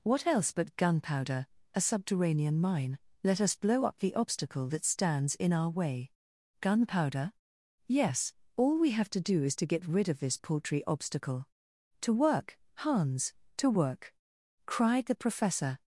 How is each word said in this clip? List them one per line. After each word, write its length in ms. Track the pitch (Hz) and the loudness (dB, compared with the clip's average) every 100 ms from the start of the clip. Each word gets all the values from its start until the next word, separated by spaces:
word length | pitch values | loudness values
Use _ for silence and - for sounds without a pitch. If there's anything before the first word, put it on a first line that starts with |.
"What 220 | 214 269 | 2 0
else 260 | 349 269 - | 2 2 2
but 240 | - 160 - | -2 -4 0
gunpowder, 680 | 175 165 - 143 135 131 131 - - | 2 2 0 -4 -2 -4 -6 -16 -6
a 60 | 196 | -2
subterranean 760 | - 214 - 185 170 156 147 156 | 0 -2 -2 0 2 2 2 2
mine? 380 | 185 170 131 135 - _ | 2 0 -2 -6 -12 _
Let 160 | 190 190 | 0 2
us 160 | 202 | 0
blow 300 | - 202 254 | 0 0 2
up 140 | 247 - | 0 -2
the 160 | 190 | -2
obstacle 520 | 226 233 - 147 139 131 | -2 -2 -4 -4 -4 -4
that 140 | 156 | -2
stands 520 | - - 185 143 139 | -2 0 0 2 0
in 180 | - 180 | 0 0
our 160 | 170 165 | 2 0
way." 400 | 165 165 127 131 _ _ _ _ _ | -2 -2 -4 -8 _ _ _ _ _
"Gunpowder!" 760 | 190 214 233 190 147 135 156 _ _ _ _ _ | 0 2 2 2 0 -2 -6 _ _ _ _ _
"Yes; 480 | - 269 220 131 - _ - - | -2 0 0 0 -6 _ -10 0
all 220 | 262 320 | 2 4
we 120 | 320 | 2
have 200 | 220 208 | 2 -2
to 100 | 196 | -2
do 220 | 170 180 | 0 2
is 120 | 139 - | 2 -2
to 120 | 151 | -2
get 160 | 165 | -2
rid 240 | 175 180 185 | 0 0 0
of 100 | 143 | -2
this 180 | 135 - | -2 -4
paltry 460 | - 151 - 147 | -2 -4 -2 -4
obstacle." 640 | - 151 - 143 - 127 - _ _ _ _ _ | -2 -4 -4 -6 -6 -8 -8 _ _ _ _ _
"To 120 | - | 0
work, 440 | 226 311 190 - - - - | 4 4 2 -4 -20 -20 -6
Hans, 560 | 311 247 143 131 - - - - | 0 2 2 0 -4 -8 -14 -2
to 120 | 277 | 2
work!" 460 | 202 139 123 - _ _ _ _ _ | 2 0 -2 -14 _ _ _ _ _
cried 400 | - - 226 247 | -8 2 2 2
the 100 | 247 | 0
Professor. 600 | 247 240 - 202 - 139 131 _ _ | -2 -2 0 0 0 -2 -4 _ _